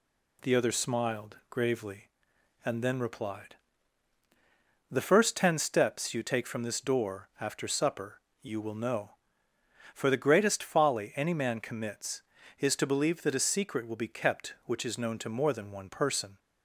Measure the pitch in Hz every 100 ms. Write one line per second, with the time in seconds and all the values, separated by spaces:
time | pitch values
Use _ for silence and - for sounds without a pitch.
0 | _ _ _ _ 131 123 120 - - 120
1 | 117 110 107 - _ - 120 113 107 101
2 | - _ _ _ _ _ 127 117 127 131
3 | 117 - 104 101 - - _ _ _ _
4 | _ _ _ _ _ _ _ _ _ 127
5 | - 196 220 - 185 156 - 175 120 -
6 | - 117 - 127 - 127 117 - - 131
7 | 104 95 - - 107 - 110 - 147 -
8 | 101 - _ _ 107 107 107 107 120 113
9 | 101 _ _ _ _ _ _ _ - -
10 | 139 131 135 165 208 - - 160 151 117
11 | 104 - 156 165 131 113 - 113 110 98
12 | - - _ _ - - 139 - 139 139
13 | 151 170 151 131 - 202 202 131 113 110
14 | 113 - 143 110 - - - 117 123 107
15 | 117 110 117 113 151 113 101 98 95 -
16 | 139 - 98 98 _ _